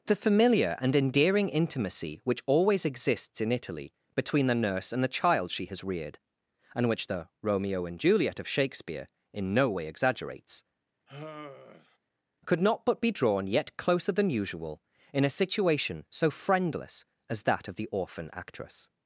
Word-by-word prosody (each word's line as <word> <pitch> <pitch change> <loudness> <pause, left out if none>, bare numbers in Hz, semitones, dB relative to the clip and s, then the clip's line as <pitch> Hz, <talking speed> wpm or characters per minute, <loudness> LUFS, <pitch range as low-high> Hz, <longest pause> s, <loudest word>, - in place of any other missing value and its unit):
The 210 - +4
familiar 220 +2 +4
and 130 +2 +1
endearing 145 +9 +4
intimacy 105 - -2
which 125 -1 -1
always 180 +6 +4
exists 130 -5 0
in 110 +1 -1
Italy 125 - -5 0.2
between 140 -3 +1
the 120 - +3
nurse 95 -5 -1
and 125 +2 -1
the 130 - 0
child 170 - +3
she 95 - -3
has 90 0 -9
reared, 95 -3 -6 0.6
and 120 0 +1
which 110 - +1
the 90 -5 -6
"Romeo 100 -3 -1
and 85 0 -10
Juliet" - - +3
of - - -9
Shakespeare - - -2 0.2
in 95 -2 -5
no 135 +4 +4
way 80 - -4
exaggerates, 80 - -2 1.8
could 180 -1 +1
not 215 +4 +2
but 240 -1 +1
be 230 -1 +2
drawn 100 - +1
yet 120 +10 -1
closer 180 +1 +1
than 200 -1 +2
usual, 85 - -5 0.3
in 140 0 +2
a 140 - +3
situation 160 - +1
so 160 - +2
friendless 185 +1 -1 0.2
as - - -3
that - - 0
of - - -10
the - - -6
orphan - - -5
actress. - - -10
130 Hz, 160 wpm, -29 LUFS, -, 1.8 s, The